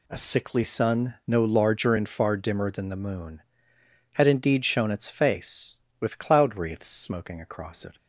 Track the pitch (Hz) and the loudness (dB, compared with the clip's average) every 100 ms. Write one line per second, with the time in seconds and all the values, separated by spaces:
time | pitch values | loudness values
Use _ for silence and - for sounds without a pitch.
0 | _ - - - - 123 113 - 113 117 | _ 0 2 2 0 0 0 2 2 2
1 | 123 - - 117 113 110 107 110 120 110 | -2 -6 0 2 4 4 4 2 2 2
2 | 104 - 107 104 110 101 101 95 95 95 | 0 0 0 0 -2 -2 -2 -4 -8 -6
3 | 101 92 82 78 _ _ _ _ _ _ | -6 -8 -10 -14 _ _ _ _ _ _
4 | _ - 143 139 139 135 131 - 107 101 | _ 4 4 4 2 2 2 0 0 -2
5 | - - 147 87 - - - - _ _ | -6 0 0 0 -4 -4 -4 -8 _ _
6 | 113 - - 151 139 107 82 80 - - | -6 -6 2 4 4 0 -8 -6 -6 -4
7 | - 90 - 85 80 - 80 - - _ | -4 -8 -10 -14 -14 -14 -12 -10 -12 _